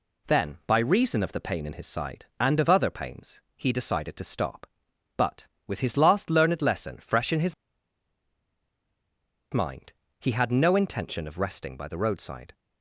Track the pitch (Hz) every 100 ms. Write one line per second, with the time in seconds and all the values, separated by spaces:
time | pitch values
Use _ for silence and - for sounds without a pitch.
0 | _ _ - 147 78 71 - 113 120 208
1 | 254 113 95 - - 87 76 78 - -
2 | 69 - - _ 131 151 147 185 107 -
3 | 64 - - - _ _ 131 120 - 82
4 | 78 - 92 - 78 - - _ _ _
5 | _ - 98 - - _ - 98 127 -
6 | 156 202 - 160 160 170 139 95 - 62
7 | - 117 - 160 175 - _ _ _ _
8 | _ _ _ _ _ _ _ _ _ _
9 | _ _ _ _ _ 120 78 65 - _
10 | _ _ 135 113 120 123 165 196 196 -
11 | 82 - 82 85 95 - 69 65 73 85
12 | 110 101 - 65 62 _ _ _